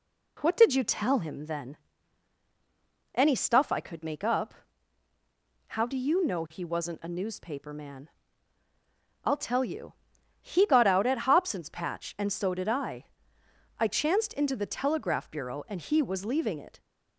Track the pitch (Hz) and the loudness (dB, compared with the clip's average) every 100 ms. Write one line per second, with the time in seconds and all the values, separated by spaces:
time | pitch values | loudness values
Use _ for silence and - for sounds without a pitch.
0 | _ _ _ - 311 - 415 262 247 - | _ _ _ 0 0 6 6 6 0 -2
1 | 208 262 160 135 151 151 123 147 _ _ | 0 0 -2 -6 -6 -6 -6 -12 _ _
2 | _ _ _ _ _ _ _ _ _ _ | _ _ _ _ _ _ _ _ _ _
3 | _ - 294 247 - 240 - - - 165 | _ 2 2 2 4 2 4 -2 -4 -10
4 | 160 151 220 180 220 - _ _ _ _ | -8 -4 -2 -2 -2 -12 _ _ _ _
5 | _ _ _ _ _ _ _ - 240 262 | _ _ _ _ _ _ _ -4 -2 0
6 | 262 349 311 175 160 - 170 170 170 165 | 0 2 2 0 -4 -8 -2 -2 -2 -8
7 | 170 175 214 - - 143 151 147 143 139 | -6 -4 -6 -8 -8 -8 -8 -10 -10 -12
8 | 151 _ _ _ _ _ _ _ _ _ | -16 _ _ _ _ _ _ _ _ _
9 | _ _ - 294 - 247 240 165 - _ | _ _ -2 -2 0 -2 -2 -6 -10 _
10 | _ _ _ _ - - 403 247 214 185 | _ _ _ _ -2 2 6 6 6 4
11 | 226 247 233 302 - 190 156 - 160 107 | 2 0 4 4 4 -8 -8 -6 -6 -6
12 | - - 202 - 190 185 185 254 208 123 | -10 -4 -4 0 -2 0 -2 -2 -2 -8
13 | - _ _ _ _ _ _ - 208 - | -14 _ _ _ _ _ _ -2 -2 0
14 | 302 392 427 - 285 247 202 - 277 311 | 2 2 0 -2 -2 -2 -4 -2 0 0
15 | 190 139 - 151 127 139 - 185 - 311 | 0 -2 -4 -6 -6 -6 -6 -8 0 0
16 | 202 185 196 294 254 156 87 - _ _ | 2 -2 -2 -2 -2 -4 -10 -20 _ _
17 | _ | _